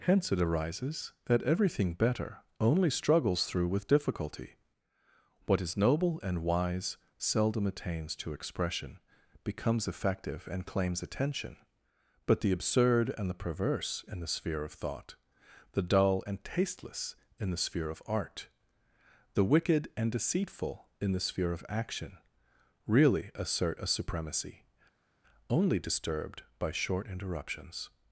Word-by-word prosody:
Hence 185 0 +4
it 95 -2 +2
arises 85 - -2
that 120 -1 +4
everything 150 - +2
better 115 +7 0 0.2
only 160 +11 +5
struggles 140 - +4
through 90 -1 0
with 100 +2 -1
difficulty; 140 - 0 0.9
what 95 -1 +3
is 90 +1 -3
noble 155 - +4
and 90 -4 -2
wise 90 +2 0 0.2
seldom 110 -1 +2
attains 85 -4 -4
to - - -6
expression, - - -4 0.4
becomes 115 -1 0
effective 95 -1 -3
and 90 +1 -5
claims 90 -2 -1
attention, 140 +1 -3 0.7
but - - +4
the 100 - +3
absurd 120 +5 +4
and 100 -4 -3
the 90 - -2
perverse 85 -3 -2
in 90 - -8
the 85 - -7
sphere 80 -2 -2
of 75 - -9
thought, - - -8 0.6
the 100 - +2
dull 95 +1 +4
and 100 -1 -7
tasteless 180 +1 -3 0.2
in 100 -3 -3
the 85 -1 +1
sphere 80 -3 -2
of 80 - -8
art, 105 -4 -3 0.9
the 100 - +4
wicked 155 - +4
and 115 0 0
deceitful 180 +10 -1
in 100 -1 +1
the 95 - 0
sphere 90 -1 0
of 85 +1 -6
action, 115 +2 -5 0.7
really - - +5
assert - - +1
a - - -5
supremacy, 80 -2 -1 0.9
only - - +4
disturbed 80 -1 -2 0.2
by - - -2
short 95 +2 -1
interruptions. 90 -5 -7
95 Hz, 135 wpm, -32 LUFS, 90-120 Hz, 0.9 s, only